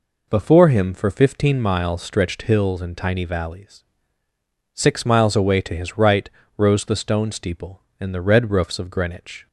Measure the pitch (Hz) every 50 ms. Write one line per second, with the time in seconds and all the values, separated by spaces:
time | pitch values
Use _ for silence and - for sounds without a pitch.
0 | _ _ _ _ _ _ - 107 - - 156 170 180 160 127 104 92 95 92 -
1 | - 101 - - 131 131 - - - 143 139 131 117 101 92 90 87 87 87 90
2 | - - - 107 92 - - - - - 110 104 101 95 92 87 90 87 87 -
3 | - 92 92 92 90 85 90 85 82 82 82 95 98 _ - - _ _ _ _
4 | _ _ _ _ _ _ _ _ _ _ _ _ _ _ _ - - 147 - -
5 | - 117 117 113 113 107 101 107 95 98 95 95 - - 90 85 90 - - -
6 | 110 107 101 101 - - _ _ _ _ _ - 104 104 101 104 - - 110 -
7 | - - 110 107 110 110 - - - 95 85 _ - - 95 _ _ _ _ _
8 | 98 95 92 90 87 101 104 117 123 104 101 92 85 - - - 92 90 - 95
9 | 90 85 85 85 _ - - - - _